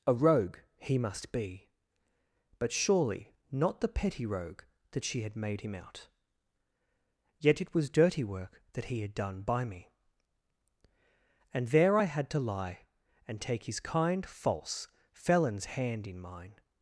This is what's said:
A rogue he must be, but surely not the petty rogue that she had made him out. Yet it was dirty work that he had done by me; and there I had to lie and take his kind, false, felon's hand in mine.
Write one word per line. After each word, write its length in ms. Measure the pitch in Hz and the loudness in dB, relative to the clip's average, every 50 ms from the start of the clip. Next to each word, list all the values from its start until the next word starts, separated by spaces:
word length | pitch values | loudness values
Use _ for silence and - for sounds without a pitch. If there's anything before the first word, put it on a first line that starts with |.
| _ | _
A 60 | - 127 | 2 2
rogue 440 | 117 143 160 160 131 98 90 - - - _ _ | 6 6 6 6 6 2 0 -6 -12 -20 _ _
he 200 | _ - - 135 | _ -4 0 0
must 340 | 127 120 104 95 - - - | 0 0 -2 -4 -8 -12 -6
be, 380 | - 123 107 95 90 98 _ _ _ _ _ _ _ _ _ _ _ _ _ _ _ _ _ _ _ | -6 -6 -4 -6 -10 -14 _ _ _ _ _ _ _ _ _ _ _ _ _ _ _ _ _ _ _
but 140 | _ 120 120 | _ -4 -2
surely 640 | - - - - 196 180 151 117 95 - 107 - _ _ _ _ | 0 0 2 4 4 4 4 2 0 -4 -8 -14 _ _ _ _
not 300 | 135 131 151 190 202 - | -2 0 0 0 0 -2
the 60 | - | -4
petty 380 | 220 - - - 196 - - 120 | -2 0 0 0 0 -2 -2 -4
rogue 380 | 104 104 92 85 85 95 - - _ _ _ _ _ | -2 -2 -4 -4 -6 -12 -14 -20 _ _ _ _ _
that 120 | - 139 - | -6 -4 -4
she 180 | - - 127 | -2 -4 -4
had 140 | 107 107 107 | -4 -4 -6
made 260 | 113 107 104 104 101 | -4 -4 -4 -4 -4
him 160 | - 107 101 | -6 -8 -8
out. 320 | 90 85 - - - - _ _ _ _ _ _ _ _ _ _ _ _ _ _ _ _ _ _ _ _ _ _ _ _ _ _ _ | -8 -12 -14 -20 -20 -20 _ _ _ _ _ _ _ _ _ _ _ _ _ _ _ _ _ _ _ _ _ _ _ _ _ _ _
Yet 220 | 151 147 151 - | 4 4 4 4
it 140 | 185 - - | -2 0 0
was 140 | 170 147 135 | 0 0 4
dirty 340 | - 151 160 180 - - 123 | 6 6 6 6 4 -2 -4
work 380 | 101 98 92 92 - _ - _ _ - | -4 -6 -8 -8 -10 _ -20 _ _ -10
that 120 | 127 - | -10 -8
he 160 | - 123 113 | -6 -6 -6
had 120 | 104 101 104 | -6 -6 -4
done 280 | - 101 98 95 95 | -4 -4 -4 -6 -6
by 240 | 98 123 120 123 123 | -2 -2 -2 -2 -2
me; 260 | 117 95 87 - _ _ _ _ _ _ _ _ _ _ _ _ _ _ _ _ _ _ _ _ _ _ _ _ _ _ _ _ _ _ _ _ _ - | -6 -8 -12 -18 _ _ _ _ _ _ _ _ _ _ _ _ _ _ _ _ _ _ _ _ _ _ _ _ _ _ _ _ _ _ _ _ _ -4
and 160 | 131 123 113 | -4 0 4
there 280 | 135 156 170 190 202 | 6 6 6 8 6
I 80 | 214 208 | 4 2
had 260 | 170 143 151 139 - | 2 -2 -4 -4 -2
to 80 | - 151 | -2 -2
lie 400 | 131 113 101 95 95 90 90 - _ _ _ _ _ _ _ _ _ | -2 -2 -2 -4 -4 -6 -8 -12 _ _ _ _ _ _ _ _ _
and 140 | - 107 104 | -12 -10 -8
take 220 | - - 120 110 - | -4 -4 -4 -4 -4
his 160 | - 107 - | -8 -8 -8
kind, 460 | - - - 165 160 170 185 190 180 | -8 -2 0 2 2 2 0 -2 -4
false, 600 | - - - - 120 95 78 - - - - - _ _ _ _ _ | -8 -16 -2 -2 -2 -2 -2 -6 -10 -10 -10 -10 _ _ _ _ _
felon's 540 | _ - - - - 175 160 123 104 101 - | _ -4 2 4 4 4 4 2 -2 -4 -8
hand 400 | - - 135 127 120 117 110 101 | -6 -4 -4 -2 -2 -4 -6 -8
in 140 | 101 90 90 | -10 -10 -12
mine. 360 | 90 90 90 87 87 95 107 _ _ _ _ _ | -12 -12 -12 -14 -16 -18 -20 _ _ _ _ _